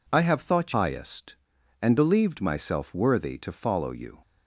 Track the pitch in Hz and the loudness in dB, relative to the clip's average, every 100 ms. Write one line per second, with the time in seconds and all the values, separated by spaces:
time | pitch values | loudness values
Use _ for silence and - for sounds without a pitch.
0 | _ 147 170 165 - 175 170 117 87 65 | _ 2 2 0 2 0 2 0 0 -2
1 | - - - - _ _ _ _ 113 120 | -10 -16 -18 -20 _ _ _ _ 2 4
2 | 156 214 214 - 92 73 - 78 69 90 | 4 4 2 0 -2 -2 -2 -4 -4 -2
3 | 123 117 73 65 - 85 120 92 67 60 | 0 0 -2 -8 -12 -6 -2 -2 -4 -8
4 | 58 - _ _ | -14 -16 _ _